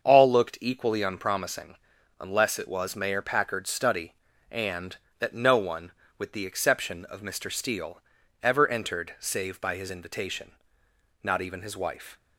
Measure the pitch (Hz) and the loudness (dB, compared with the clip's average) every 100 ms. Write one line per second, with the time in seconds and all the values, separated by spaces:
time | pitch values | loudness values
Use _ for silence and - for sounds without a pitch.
0 | - 135 135 123 117 - 117 - 120 110 | 10 10 10 8 4 -2 -6 -2 0 0
1 | 98 92 110 98 87 - 76 - _ _ | 0 -2 -2 -2 -2 -10 -14 -20 _ _
2 | _ _ 95 101 107 - - 92 92 107 | _ _ -2 4 4 2 -6 -4 -4 -4
3 | 98 98 - 113 101 95 92 - 123 95 | -4 -4 -2 -2 -2 -6 -8 -2 0 0
4 | 82 _ _ _ _ 117 104 90 92 - | -6 _ _ _ _ -6 -4 -4 -10 -14
5 | _ _ 117 113 127 123 92 82 85 _ | _ _ -6 2 4 4 2 -6 -10 _
6 | _ _ 101 107 95 - 143 127 - 87 | _ _ -10 -6 -8 0 2 2 -2 -10
7 | 92 87 101 - 95 - - 104 80 87 | -10 -12 -10 -8 -8 -6 -6 -6 -8 -14
8 | _ _ _ _ 120 131 147 117 101 87 | _ _ _ _ 2 4 2 0 -4 -6
9 | 82 - - 107 95 92 95 90 95 90 | -8 -10 -6 -4 -6 -6 -6 -6 -8 -10
10 | 85 - 95 - - _ _ _ _ _ | -10 -8 -6 -8 -12 _ _ _ _ _
11 | _ _ 98 92 92 92 104 95 87 62 | _ _ -2 -2 -2 -10 -12 -6 -6 -6
12 | - - _ | -16 -20 _